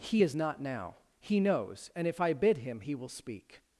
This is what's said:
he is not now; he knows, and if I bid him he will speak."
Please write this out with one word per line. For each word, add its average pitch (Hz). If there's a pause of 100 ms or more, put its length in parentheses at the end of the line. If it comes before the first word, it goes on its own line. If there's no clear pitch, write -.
he 220
is 151
not 156
now; 120 (240)
he 202
knows, 131
and 170
if 170
I 170
bid 156
him 117
he 135
will 127
speak." - (180)